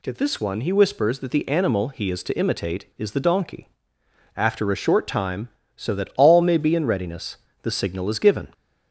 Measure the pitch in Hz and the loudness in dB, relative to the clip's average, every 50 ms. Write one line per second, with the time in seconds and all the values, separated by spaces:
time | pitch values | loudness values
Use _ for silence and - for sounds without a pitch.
0 | - 139 120 - 277 285 - - 110 98 95 107 127 170 196 202 202 - - - | -8 -8 -4 -2 -2 -2 -2 -2 -2 -2 -2 -2 -2 0 4 4 4 4 4 -2
1 | 110 107 131 - - 123 - 147 - - 143 170 196 160 113 101 107 143 - - | -2 -2 -2 -2 -6 -2 -2 -2 0 0 -2 0 2 2 2 0 0 -2 -4 -4
2 | 107 92 90 90 - - - - 190 185 - - - 85 85 101 - _ _ - | -2 -2 -2 -4 -4 -4 -2 0 0 0 0 -2 -2 -4 -4 -4 -8 _ _ -8
3 | 110 104 - 139 135 170 175 196 180 - - - - _ _ _ _ _ _ _ | -8 -4 -4 0 0 2 0 0 -2 -6 -10 -16 -16 _ _ _ _ _ _ _
4 | _ _ _ _ _ _ _ - 104 113 - - 110 101 98 - - - 175 214 | _ _ _ _ _ _ _ -2 -2 -2 0 -2 -2 -2 -2 0 2 2 2 2
5 | - - - 110 98 92 90 95 117 - _ _ _ _ _ - - - 104 95 | 0 -2 -4 -2 -2 -2 -4 -6 -8 -10 _ _ _ _ _ -10 -6 -4 -4 -4
6 | 95 - - - 139 156 170 175 175 175 175 160 151 156 165 170 156 120 101 90 | -4 -4 2 4 6 8 8 6 6 4 2 2 2 0 0 0 0 0 -2 -2
7 | 90 85 82 85 - - - _ _ _ _ _ - 113 - - - 92 92 95 | -2 -8 -8 -10 -12 -14 -16 _ _ _ _ _ -6 -6 -4 -2 -4 -4 -4 -2
8 | 92 101 110 - - 208 170 107 - - - _ _ _ _ _ _ _ | -2 -2 -2 4 4 2 2 2 -6 -10 -16 _ _ _ _ _ _ _